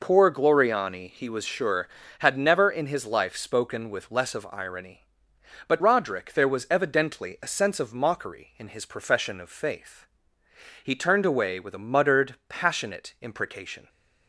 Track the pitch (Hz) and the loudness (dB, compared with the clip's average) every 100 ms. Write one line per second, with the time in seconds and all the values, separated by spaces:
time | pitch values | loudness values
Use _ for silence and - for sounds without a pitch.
0 | - 190 190 139 147 147 123 104 95 90 | 6 6 6 6 4 6 4 2 -4 -8
1 | 92 - 123 110 - - 117 90 - - | -16 -12 -8 -6 -8 -4 -2 -2 -4 -14
2 | - - 147 135 147 175 196 160 143 143 | -20 2 2 4 2 4 2 0 -6 -6
3 | 110 110 92 - - 123 120 117 113 98 | -2 -2 -2 -6 -2 -2 -2 -6 -8 -12
4 | - 117 127 117 90 101 95 92 92 - | -4 -4 -4 -8 -12 -12 -10 -10 -14 -20
5 | _ _ _ _ _ - - 160 196 247 | _ _ _ _ _ -20 -2 2 4 2
6 | 156 92 - - 139 131 - 180 175 156 | 0 -10 -4 0 2 0 0 -2 0 0
7 | 156 - 92 - - - 202 190 120 123 | -2 -6 -12 -10 -10 0 0 0 -8 0
8 | 143 175 101 67 - _ 107 110 - - | 0 0 -8 -14 -20 _ -16 -14 -14 -12
9 | - 123 - 92 87 - 151 98 - - | 0 0 0 -10 -14 -6 -6 -6 -14 -20
10 | _ _ _ _ _ _ - - - 131 | _ _ _ _ _ _ -20 -14 -6 -4
11 | 175 202 190 127 98 92 98 95 110 135 | 0 2 2 2 0 -4 -10 -12 0 2
12 | 143 135 131 123 _ - 175 - 110 92 | 4 4 2 -6 _ -2 -2 -2 -8 -10
13 | - _ 120 104 101 - 95 - _ _ | -14 _ -14 -8 -8 -8 -14 -16 _ _
14 | _ _ | _ _